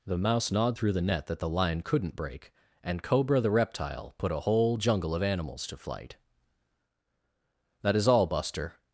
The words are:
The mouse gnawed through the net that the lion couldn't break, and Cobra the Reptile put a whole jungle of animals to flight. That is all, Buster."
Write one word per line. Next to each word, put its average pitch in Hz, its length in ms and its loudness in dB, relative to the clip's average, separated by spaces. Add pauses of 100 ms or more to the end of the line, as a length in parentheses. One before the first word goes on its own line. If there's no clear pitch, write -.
The 92 120 -2
mouse 113 340 0
gnawed 113 260 2
through 104 180 0
the 90 80 0
net 87 260 0
that - 120 -4
the 85 100 -2
lion 85 320 0
couldn't 95 380 -2
break, - 360 -8 (300)
and 87 200 -4
Cobra 135 380 2
the 110 100 0
Reptile 73 680 -2
put 92 120 -2
a 76 100 -2
whole 113 380 2
jungle 98 380 0
of 87 80 -2
animals 92 460 -4
to - 80 -12
flight. - 400 -12 (1700)
That 101 140 4
is 107 120 4
all, 113 180 6
Buster." 80 480 -4 (180)